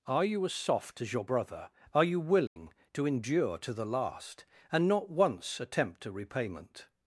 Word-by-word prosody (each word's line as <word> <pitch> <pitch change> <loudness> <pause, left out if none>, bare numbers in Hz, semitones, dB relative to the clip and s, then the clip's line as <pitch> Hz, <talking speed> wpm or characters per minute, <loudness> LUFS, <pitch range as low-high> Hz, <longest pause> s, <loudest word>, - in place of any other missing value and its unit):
Are 130 +7 +3
you 205 -1 0
as 180 - -2
soft - - -1
as - - -4
your - - -1
brother? - - -3 0.2
Are 150 - +7
you 175 +1 +2
willing 160 - +2 0.2
to 145 0 0
endure 140 +4 +1
to 125 - -6
the 110 -1 -5
last, 130 +4 -4 0.3
and 165 +2 +4
not 205 0 +3
once 170 - +2
attempt 85 - -2
a 110 - -7
repayment? 100 0 -7
145 Hz, 180 wpm, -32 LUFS, 110-175 Hz, 0.3 s, Are